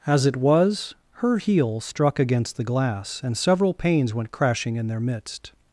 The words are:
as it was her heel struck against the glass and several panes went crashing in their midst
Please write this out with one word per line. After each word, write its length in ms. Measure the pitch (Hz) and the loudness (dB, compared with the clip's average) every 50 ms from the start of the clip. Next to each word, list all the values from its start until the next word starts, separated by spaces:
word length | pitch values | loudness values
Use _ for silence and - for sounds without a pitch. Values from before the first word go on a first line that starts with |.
| _ | _
as 180 | 151 143 143 131 | 2 2 4 4
it 100 | 139 127 | 2 0
was 600 | 131 127 143 151 165 180 202 208 - - - - _ _ _ _ | 2 4 4 6 6 4 2 2 -2 -8 -12 -14 _ _ _ _
her 200 | - - 240 247 | -2 0 0 0
heel 460 | 208 - - 202 175 135 113 110 113 | 0 0 2 2 2 2 2 -2 -6
struck 400 | - - - - 147 143 - - | -8 -8 -2 0 0 0 2 0
against 360 | 139 120 127 120 117 - - | 0 2 2 0 0 -2 -4
the 60 | - | -6
glass 580 | 113 113 120 131 135 123 107 98 98 - - - - | -4 -2 -2 0 0 -2 -4 -6 -8 -12 -12 -8 -6
and 120 | 123 117 | -6 -4
several 380 | - - 180 185 180 202 190 175 | -2 2 2 2 2 2 -2 0
panes 400 | - - 175 170 151 131 113 107 | 0 0 2 2 2 2 0 -2
went 160 | 117 117 - | -4 -6 -8
crashing 460 | - - 147 127 117 - - 120 113 | -2 0 0 0 0 0 -2 -4 -4
in 100 | 117 113 | -2 -4
their 140 | 110 113 110 | -4 -4 -2
midst 500 | 117 123 123 110 _ - - - - - _ _ _ _ | -2 -4 -4 -6 _ -12 -16 -16 -16 -20 _ _ _ _